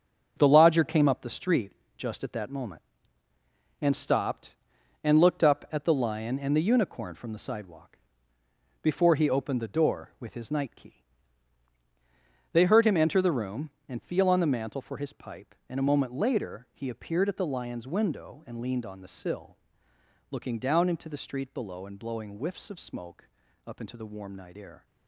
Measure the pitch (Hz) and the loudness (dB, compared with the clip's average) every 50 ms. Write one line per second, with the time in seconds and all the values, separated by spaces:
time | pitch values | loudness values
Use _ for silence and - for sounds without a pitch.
0 | _ _ _ _ _ _ _ _ 147 139 139 151 160 170 156 165 151 - - 160 | _ _ _ _ _ _ _ _ 6 8 10 10 10 8 6 4 0 2 2 4
1 | 147 143 127 _ - 123 - - - 185 175 135 101 98 _ _ _ _ _ - | 4 4 2 _ -4 -8 -8 -6 -2 0 0 0 0 -4 _ _ _ _ _ -8
2 | - 120 107 - - 127 - 113 107 - 139 139 127 104 82 - _ _ _ _ | -6 -6 -6 -6 -10 -8 -6 -6 -8 -6 -8 -8 -8 -8 -10 -14 _ _ _ _
3 | _ _ _ _ _ _ _ _ _ _ _ _ _ _ _ _ 151 143 135 - | _ _ _ _ _ _ _ _ _ _ _ _ _ _ _ _ 0 0 0 0
4 | - - 143 110 101 110 - _ - - _ _ _ _ _ _ _ _ _ _ | 0 0 0 0 2 -2 -6 _ -12 -20 _ _ _ _ _ _ _ _ _ _
5 | - 151 151 156 170 180 - - 170 151 143 - - _ - 147 _ - 151 135 | 0 4 6 6 6 6 4 6 4 4 4 2 -2 _ -8 -2 _ 0 2 2
6 | 123 113 107 107 110 113 127 139 139 139 147 156 165 202 247 247 196 - - - | 0 -2 -2 -4 -4 -4 -4 -2 0 2 2 2 2 4 2 2 2 0 -4 -8
7 | 110 90 85 - - 113 110 107 - - 120 107 101 90 82 80 - _ _ _ | -8 -8 -10 -10 -10 -10 -8 -8 -6 -6 -6 -8 -8 -12 -18 -20 -20 _ _ _
8 | _ _ _ _ _ _ _ _ _ _ _ _ _ _ _ _ - 160 147 - | _ _ _ _ _ _ _ _ _ _ _ _ _ _ _ _ -2 -2 2 4
9 | 170 170 160 131 151 143 127 139 - - 131 120 113 107 - 160 160 135 98 82 | 4 4 6 4 2 2 2 0 0 -2 -4 -4 -4 -2 0 2 2 2 0 -2
10 | 78 - _ _ 123 110 - 120 113 - 151 147 143 - _ - - - _ _ | -8 -18 _ _ -14 -10 -10 -10 -6 -4 -4 -4 -4 -6 _ -20 -20 -20 _ _
11 | _ _ _ _ _ _ _ _ _ _ _ _ _ _ _ _ _ _ _ _ | _ _ _ _ _ _ _ _ _ _ _ _ _ _ _ _ _ _ _ _
12 | _ _ _ _ _ _ _ _ _ _ - 165 180 175 214 226 226 220 202 165 | _ _ _ _ _ _ _ _ _ _ 2 4 6 8 6 6 6 6 4 4
13 | 156 147 - 190 185 180 151 123 107 95 101 120 160 151 _ _ _ - 127 120 | 2 4 2 2 2 2 0 0 -4 -4 -6 -8 -8 -10 _ _ _ -10 -10 -10
14 | _ _ 175 175 190 185 180 185 175 156 131 117 110 113 - 139 - - 135 120 | _ _ 0 2 4 4 4 4 4 2 0 0 -2 -6 -8 -8 -8 -8 -8 -8
15 | 143 - - _ - 107 90 90 104 _ _ _ _ _ 123 135 135 143 147 143 | -8 -10 -10 _ -16 -14 -14 -14 -16 _ _ _ _ _ -4 -2 0 2 2 2
16 | 135 120 123 135 190 254 269 190 117 87 92 110 127 _ _ _ 139 127 120 _ | 0 -2 -2 -2 -2 0 0 -2 -2 -4 -10 -14 -16 _ _ _ -8 -8 -8 _
17 | - - 165 170 196 202 190 - 185 156 135 127 123 120 120 117 113 131 156 202 | -8 -4 -2 0 0 -2 -2 -4 -4 -2 -2 -4 -4 -6 -8 -8 -8 -4 -2 -2
18 | 220 185 120 90 82 85 110 143 165 - 117 117 120 127 127 123 113 104 95 95 | 0 0 -2 -4 -10 -14 -16 -16 -14 -12 -10 -6 -4 -2 -2 -2 -4 -6 -12 -12
19 | 92 - - - - 180 143 92 82 - - _ _ _ _ _ _ _ _ _ | -14 -14 -14 -8 -6 -6 -6 -6 -8 -18 -20 _ _ _ _ _ _ _ _ _
20 | _ _ _ _ _ _ 139 123 - 131 117 110 113 131 151 170 180 180 170 165 | _ _ _ _ _ _ -10 -6 -4 -4 -4 -2 0 2 2 2 2 2 -2 -4
21 | - 160 151 139 - - - 135 135 - _ 139 117 95 90 92 95 101 101 98 | -6 -12 -10 -10 -10 -6 -6 -6 -6 -6 _ -8 -8 -8 -8 -10 -10 -12 -12 -10
22 | 113 113 117 113 107 104 101 101 127 175 - - - - 196 - - - - 107 | -8 -6 -6 -6 -8 -10 -10 -8 -8 -8 -8 -10 -14 -12 -12 -14 -12 -12 -10 -10
23 | 87 87 - - _ _ _ _ _ _ _ _ _ 117 113 - 120 101 - 113 | -10 -12 -16 -20 _ _ _ _ _ _ _ _ _ -14 -12 -10 -12 -12 -10 -12
24 | 113 107 104 104 101 98 98 95 92 87 90 101 101 87 82 67 _ _ _ _ | -12 -10 -10 -10 -10 -10 -12 -12 -14 -14 -14 -14 -14 -16 -16 -20 _ _ _ _
25 | _ | _